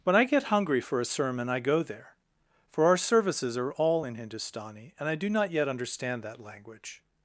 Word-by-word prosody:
When 180 +1 +4
I 215 - +9
get 275 +2 +2
hungry 200 - +2
for - - -3
a 120 - -1
sermon 125 -3 -2
I 125 0 -1
go 145 +6 +2
there, - - -14 0.6
for 155 - +3
our 180 +2 +7
services 180 - +2
are 125 +2 -2
all 160 +1 +2
in 120 -4 -8
Hindustani 110 - -11
and 150 - -6
I 160 - 0
do 195 +6 -3
not 210 -3 +1
yet 150 -3 0
understand 125 -1 -5
that 110 +2 -12
language. 105 0 -16
135 Hz, 205 wpm, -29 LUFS, 120-175 Hz, 0.6 s, I